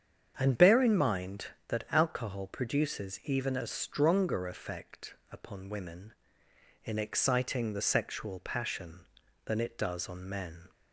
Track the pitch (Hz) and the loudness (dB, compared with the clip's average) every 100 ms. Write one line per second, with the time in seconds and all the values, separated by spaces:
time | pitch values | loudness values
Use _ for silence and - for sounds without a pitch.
0 | _ _ _ - 135 123 180 240 247 202 | _ _ _ 0 2 8 8 8 6 4
1 | 131 95 92 101 - - - 117 - 151 | 4 2 -2 -6 -10 -16 -4 -4 2 2
2 | 165 - 107 98 95 - 120 143 151 - | 2 0 -6 -4 -8 -4 -2 0 0 -2
3 | 98 - - 135 131 131 120 - - - | -8 -8 -2 0 0 -2 -4 -6 -6 2
4 | 151 190 185 104 90 90 - 87 - - | 4 6 2 0 -2 -6 -6 -8 -8 -16
5 | - - _ - - 98 98 104 90 85 | -16 -18 _ -14 -10 -10 -6 -6 -6 -10
6 | 104 - _ _ _ _ _ _ - 107 | -14 -18 _ _ _ _ _ _ -4 -2
7 | 107 - - 127 127 127 113 101 - 123 | -2 0 2 2 0 -2 -2 -2 0 0
8 | - - 113 92 - 123 117 - 85 87 | 0 -8 -6 -8 -4 -4 -4 -8 -10 -14
9 | - - _ _ - 110 117 - 95 90 | -18 -20 _ _ -2 0 0 -2 -2 -2
10 | - 90 95 98 87 82 85 _ _ | -6 -8 -6 -4 -6 -10 -18 _ _